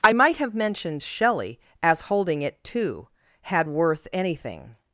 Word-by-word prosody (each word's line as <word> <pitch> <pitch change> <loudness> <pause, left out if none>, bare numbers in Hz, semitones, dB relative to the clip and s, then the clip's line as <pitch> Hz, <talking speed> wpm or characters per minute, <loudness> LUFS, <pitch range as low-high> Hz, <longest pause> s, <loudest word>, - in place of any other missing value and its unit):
I 215 - +10
might 275 +8 +6
have 275 -7 -3
mentioned 200 -9 -2
Shelley 220 - 0 0.2
as 165 -1 +5
holding 180 -8 0
it, 145 - -6
too, 240 -2 -4 0.4
had 165 -4 +1
worth 155 0 0
anything." 170 -10 -5
175 Hz, 145 wpm, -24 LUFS, 155-220 Hz, 0.4 s, I